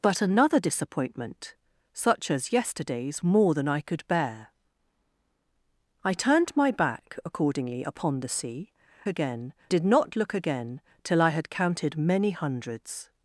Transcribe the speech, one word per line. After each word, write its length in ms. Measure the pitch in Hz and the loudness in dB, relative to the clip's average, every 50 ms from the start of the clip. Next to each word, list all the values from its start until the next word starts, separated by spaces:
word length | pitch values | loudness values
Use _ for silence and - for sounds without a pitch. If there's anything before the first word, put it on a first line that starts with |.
But 200 | - 208 185 - | 2 2 2 2
another 380 | 214 180 190 220 277 302 - 269 | 0 2 4 4 4 6 4 2
disappointment, 960 | - 160 - - 147 - - 151 131 - - - 120 110 - _ - - - _ _ _ _ _ _ _ _ | 2 2 -2 -2 -6 -4 -4 -4 -4 -4 -4 -8 -10 -10 -10 _ -18 -20 -20 _ _ _ _ _ _ _ _
such 380 | - - 233 226 - - - | 0 2 2 2 2 0 -2
as 200 | 151 131 - - | -2 -2 0 0
yesterday's, 720 | 233 247 240 - - - 151 - 127 120 123 139 143 - | 0 0 0 -2 -6 -8 -6 -4 -4 -4 -4 -6 -6 -2
more 320 | - 170 190 214 214 180 151 | 0 4 6 6 6 6 4
than 140 | 147 139 | 2 2
I 120 | 147 143 147 | 0 0 -2
could 260 | - - 175 156 - | -2 -4 -6 -6 -2
bear. 440 | - 175 170 151 120 110 110 110 - _ _ _ _ _ _ _ _ _ _ _ _ _ _ _ _ _ _ _ _ _ _ _ _ _ _ _ _ _ _ - | 0 0 2 2 0 -4 -10 -16 -20 _ _ _ _ _ _ _ _ _ _ _ _ _ _ _ _ _ _ _ _ _ _ _ _ _ _ _ _ _ _ -2
I 80 | 190 | -2
turned 440 | 185 - - 254 294 330 349 - - | -2 0 2 4 4 4 4 2 2
my 160 | 294 285 277 | 2 2 2
back, 460 | 233 - 170 135 113 - _ _ - - _ | 2 2 0 0 0 -6 _ _ -16 -12 _
accordingly, 600 | 165 - - 160 143 135 143 127 123 120 123 131 | -10 -2 0 0 0 0 0 -4 -4 -6 -6 -6
upon 360 | - - - - 160 139 131 | -8 -8 -2 -2 -2 -2 -2
the 80 | 123 | -4
sea, 440 | 123 - - - 120 117 135 196 _ _ _ _ _ _ - - | -6 -6 -6 -8 -8 -10 -10 -12 _ _ _ _ _ _ -8 -6
again 480 | 214 185 - 156 135 120 117 120 127 - _ _ _ | -6 -2 -2 -2 -4 -4 -6 -10 -12 -14 _ _ _
did 160 | 185 175 165 | 0 2 4
not 320 | 190 233 294 - - - | 6 4 4 4 2 -2
look 160 | 220 214 - - | -2 -2 -2 -2
again 480 | 196 175 165 139 123 117 117 123 143 _ _ _ _ _ | -4 -2 -2 -4 -4 -4 -8 -10 -12 _ _ _ _ _
till 180 | - 175 165 | 0 4 4
I 80 | 165 165 | 4 4
had 200 | 156 165 156 - | 2 0 -6 -6
counted 480 | - - 185 175 175 - - 147 143 | -4 -2 0 0 0 0 -2 -4 -2
many 340 | 156 151 170 185 196 202 208 | 0 0 2 2 2 2 0
hundreds. 800 | 175 - 160 143 131 123 117 120 117 113 _ - - - - _ _ _ | -2 -2 -4 -4 -4 -4 -6 -8 -10 -10 _ -12 -14 -14 -14 _ _ _